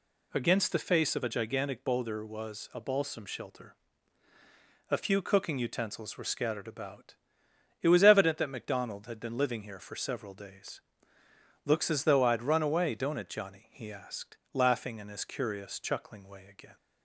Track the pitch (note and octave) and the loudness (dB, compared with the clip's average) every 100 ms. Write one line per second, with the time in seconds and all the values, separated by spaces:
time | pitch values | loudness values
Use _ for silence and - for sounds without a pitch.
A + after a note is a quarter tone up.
0 | _ _ _ D3 B2+ F#3+ - F3+ - E3+ | _ _ _ -2 2 2 2 -2 2 2
1 | D#3 C#3 A#2+ B2 A2+ C3+ C#3 A#2+ - B2+ | 2 -2 -2 -2 -2 -2 -2 -4 0 0
2 | A2+ G#2+ G#2+ G#2+ A2 G#2+ - B2 A2+ C3+ | 0 -4 -6 -6 -8 -8 -12 -8 -2 -2
3 | C#3 - G2+ - G2 - - _ _ _ | -2 -8 -10 -10 -10 -12 -20 _ _ _
4 | _ _ _ _ - _ _ _ _ D3 | _ _ _ _ -20 _ _ _ _ -2
5 | - G3 F#3 G3 F#3 C#3 A#2 - A2 - | 2 0 4 2 2 -2 -2 -2 -6 -6
6 | G#2+ - A2+ - A#2 G#2+ G2+ A2 G2 G2+ | -12 -8 -8 -2 -2 -2 -8 -12 -12 -14
7 | - _ _ _ _ _ _ _ E3+ F3 | -20 _ _ _ _ _ _ _ 4 8
8 | G3+ G3+ E3 D#3 C#3+ C3 - B2+ A#2+ G2+ | 10 8 6 0 -4 -4 -2 -2 -2 -6
9 | G#2+ A2 A2+ A#2 C#3 A#2 G#2 F#2+ - - | -8 -8 -6 -2 0 -2 -6 -12 -10 -8
10 | - A#2+ G2+ G2 G2+ F#2+ - - _ _ | -6 -6 -8 -12 -14 -14 -18 -18 _ _
11 | _ _ _ _ _ _ C3+ D#3 - D3 | _ _ _ _ _ _ 0 2 2 2
12 | D#3+ C#3+ B2 A#2 B2 D#3+ D3+ D#3+ E3+ G#2+ | 4 6 6 4 2 2 2 2 0 0
13 | C#3 C#3+ G2 - F#2+ G2+ _ - G#2+ G2+ | -2 -2 -6 -8 -8 -12 _ -12 -10 -10
14 | G2+ - - - _ C3 B2+ A#2+ B2+ A2 | -12 -12 -12 -20 _ 2 2 2 -2 -10
15 | G#2 G#2 - - A#2+ G2+ G2 - - C3 | -10 -10 -10 -4 -4 -4 -8 -10 -4 -6
16 | - G#2 G2 G2 G2 G2+ - G2+ _ _ | -6 -16 -14 -18 -18 -20 -20 -20 _ _